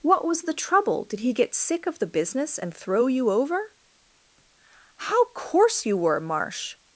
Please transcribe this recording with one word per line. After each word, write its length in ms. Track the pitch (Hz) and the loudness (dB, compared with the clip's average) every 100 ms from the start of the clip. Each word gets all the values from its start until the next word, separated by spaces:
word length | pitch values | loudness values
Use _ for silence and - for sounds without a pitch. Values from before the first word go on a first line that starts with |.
What 240 | 294 381 | 4 2
was 180 | 330 339 | 2 -2
the 100 | - | -2
trouble, 520 | 311 - 381 403 156 | -6 2 2 2 -2
did 140 | - 202 | -4 -2
he 140 | 240 | -2
get 220 | 240 - | 2 0
sick 320 | - - 339 339 | 0 -2 -2 -4
of 120 | 320 | -4
the 80 | 170 | -2
business 500 | 160 170 254 294 - | -2 -2 -4 -6 -6
and 160 | 180 | -8
throw 340 | - - 196 254 | -10 -2 2 2
you 220 | 254 240 | 2 2
over?" 460 | 202 277 359 427 _ _ _ _ _ _ _ _ _ _ - - | 2 0 -2 -6 _ _ _ _ _ _ _ _ _ _ -20 -20
"How 300 | _ - 466 466 | _ -2 2 2
coarse 520 | - - 339 453 - | -2 0 4 4 2
you 120 | 226 196 | -2 0
were, 220 | 170 147 | 2 0
Marsh!" 580 | 160 156 - - - - _ | -2 -4 -4 -8 -12 -14 _